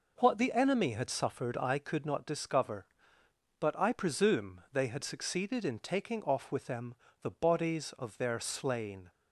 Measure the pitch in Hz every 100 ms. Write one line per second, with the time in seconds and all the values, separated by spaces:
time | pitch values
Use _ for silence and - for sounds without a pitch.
0 | _ - 247 226 247 233 269 262 160 107
1 | 127 - 117 - 120 120 127 143 - 156
2 | 147 139 - - - 139 123 101 - _
3 | _ _ _ _ _ _ 156 156 196 -
4 | 180 131 208 151 98 90 - 135 131 139
5 | - 139 - 180 196 254 175 107 - 196
6 | - 226 151 135 - 135 - 120 120 120
7 | _ _ - - 165 165 165 160 - -
8 | 120 - 123 117 - - 139 120 107 95
9 | 92 _ _